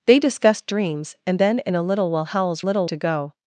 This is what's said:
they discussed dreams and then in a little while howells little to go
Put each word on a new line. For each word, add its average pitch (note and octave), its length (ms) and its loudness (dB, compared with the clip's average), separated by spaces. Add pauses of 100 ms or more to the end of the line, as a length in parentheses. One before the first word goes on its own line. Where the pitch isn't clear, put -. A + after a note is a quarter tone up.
they B3 100 8
discussed B3 480 2
dreams E3 500 -4 (120)
and F#3 100 0
then G#3 220 2
in F#3 160 -4
a E3+ 80 -2
little F#3+ 260 -2
while D#3+ 160 -2
howells F3+ 400 -4
little G3 260 -2
to D#3+ 100 -6
go D3+ 400 -4 (180)